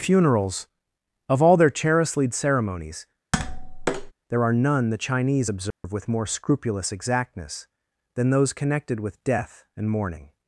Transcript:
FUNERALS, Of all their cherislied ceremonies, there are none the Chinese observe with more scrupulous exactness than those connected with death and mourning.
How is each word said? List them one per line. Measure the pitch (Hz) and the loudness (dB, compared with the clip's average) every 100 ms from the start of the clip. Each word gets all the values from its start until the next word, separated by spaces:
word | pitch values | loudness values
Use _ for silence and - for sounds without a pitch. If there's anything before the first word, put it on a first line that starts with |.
FUNERALS, | - 190 165 113 98 - - _ _ _ _ _ - | 4 4 4 2 0 -6 -12 _ _ _ _ _ -2
Of | 131 | 4
all | 160 180 | 6 8
their | 156 | 6
cherislied | - 156 160 160 - 131 | 4 2 2 2 0 0
ceremonies, | - 147 135 107 90 78 82 - _ _ - - - - - - - - _ _ | 0 0 0 0 -6 -10 -14 -18 _ _ -2 -2 -6 -8 -6 -4 -4 -10 _ _
there | 120 | 0
are | 117 | 2
none | 117 135 143 117 | 2 2 2 0
the | 110 | -2
Chinese | - 127 131 139 113 | -2 -2 0 0 0
observe | 98 95 - 90 | -4 -8 -10 -8
with | 101 - | -6 -2
more | 113 104 | -2 -2
scrupulous | - - 139 120 98 92 | -4 -2 0 0 -4 -6
exactness | 95 123 123 123 - 73 - - _ _ _ _ | -8 -2 -2 -2 -10 -12 -14 -16 _ _ _ _
than | - 123 | -2 2
those | 135 139 | 2 2
connected | - 143 147 - 113 | 0 -2 -2 -4 -6
with | 104 - | -6 -6
death | - 120 110 - _ - | -2 -2 -4 -16 _ -6
and | 107 | -2
mourning. | 107 98 80 71 _ | -2 -4 -8 -18 _